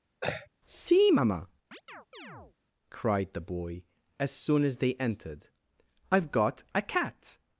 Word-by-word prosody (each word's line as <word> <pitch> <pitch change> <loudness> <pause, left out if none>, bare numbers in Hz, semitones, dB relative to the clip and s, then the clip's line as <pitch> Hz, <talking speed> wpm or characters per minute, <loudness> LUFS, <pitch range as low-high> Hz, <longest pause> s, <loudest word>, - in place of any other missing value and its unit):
"See, 390 +3 +6
mama!" 100 - +3 1.4
cried 100 -3 -2
the - - -6
boy, 85 +1 -8 0.4
as 140 -1 -1
soon 150 -1 +2
as 135 -3 0
they 125 0 0
entered, 110 - -6 0.6
"I've 190 -6 +3
got 110 -3 +1
a 195 - +2
cat!" 345 - -4
125 Hz, 110 wpm, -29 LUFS, -, 1.4 s, See